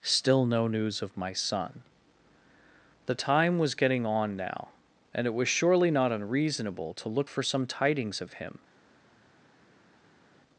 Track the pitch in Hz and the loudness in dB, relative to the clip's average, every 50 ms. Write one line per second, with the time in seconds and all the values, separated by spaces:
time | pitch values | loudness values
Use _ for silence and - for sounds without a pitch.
0 | - - - - - 131 131 135 127 120 117 117 113 113 110 110 110 110 104 - | -2 0 -2 2 4 4 4 6 4 4 4 2 2 2 2 0 0 0 -2 -4
1 | 107 98 _ 98 90 92 95 - - - 107 98 87 - - - - _ _ _ | -8 -8 _ -6 -6 -4 -4 -6 -4 -2 -2 -2 -4 -4 -10 -18 -20 _ _ _
2 | _ _ _ _ _ _ _ _ _ _ _ _ _ - _ - _ _ _ _ | _ _ _ _ _ _ _ _ _ _ _ _ _ -20 _ -20 _ _ _ _
3 | _ - 123 - - - 139 151 165 175 180 170 160 139 123 - 139 131 131 123 | _ -6 -4 -4 0 2 2 4 4 2 2 2 0 0 2 2 2 2 2 0
4 | 117 110 107 110 110 107 101 95 92 - - - - - - _ _ _ _ _ | 0 0 0 0 0 -2 -4 -6 -6 -6 -8 -10 -12 -14 -18 _ _ _ _ _
5 | _ _ - 117 120 120 110 120 123 - - - 165 175 180 180 180 170 156 135 | _ _ -4 -2 -2 0 0 0 0 0 0 2 4 4 6 6 4 4 4 4
6 | 127 123 117 107 104 101 123 143 156 156 139 - 113 104 87 85 82 78 78 - | 2 2 0 -2 -2 -2 0 0 0 0 -2 -2 -4 -6 -4 -6 -6 -8 -8 -8
7 | - 113 110 135 143 - - 139 131 - - 135 131 123 - - 135 143 156 147 | -8 -2 -2 -2 -2 -2 -4 -4 -2 0 -2 -2 -2 -4 -2 0 0 0 0 0
8 | 117 104 95 - 90 - - - 80 - - - _ _ _ _ _ _ _ _ | -4 -6 -6 -8 -10 -10 -10 -12 -12 -12 -12 -16 _ _ _ _ _ _ _ _
9 | _ _ _ _ _ _ _ _ _ _ _ _ _ _ _ _ _ _ _ _ | _ _ _ _ _ _ _ _ _ _ _ _ _ _ _ _ _ _ _ _
10 | _ _ _ _ _ _ _ _ _ _ _ | _ _ _ _ _ _ _ _ _ _ _